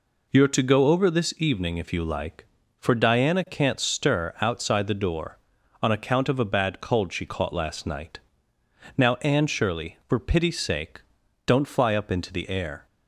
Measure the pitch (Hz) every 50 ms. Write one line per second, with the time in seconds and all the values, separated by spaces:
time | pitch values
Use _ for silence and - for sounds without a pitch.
0 | _ _ _ _ _ _ - 131 139 139 - - 131 127 139 135 139 139 165 180
1 | 202 180 156 170 165 - - - 160 156 127 95 90 85 85 85 80 - - 85
2 | 82 80 78 73 73 71 - - - _ _ _ _ _ _ _ - - 123 113
3 | 120 113 117 120 131 151 175 190 170 - - - 147 131 - - - - - -
4 | - 151 123 87 82 85 - - 107 113 120 - - - 113 104 101 101 107 101
5 | 101 90 82 78 78 - - _ _ _ _ _ _ _ _ _ - 113 110 104
6 | - - 127 127 135 151 139 127 120 98 104 101 95 95 92 - - - 127 113
7 | 98 82 - - 87 - - - 92 - 80 85 80 78 - - - - 78 69
8 | 78 - - - _ _ _ _ _ _ _ _ _ _ _ _ - - - -
9 | 131 120 123 - - 151 143 147 151 147 - - 117 95 85 82 78 85 - _
10 | _ _ 131 117 - - 147 165 165 175 165 - - - 87 73 78 - _ -
11 | _ _ _ _ _ _ _ _ _ - 123 135 147 - - - 127 113 104 104
12 | 101 - 98 90 85 - - 87 - - 95 95 90 78 71 73 _ _ _ _
13 | _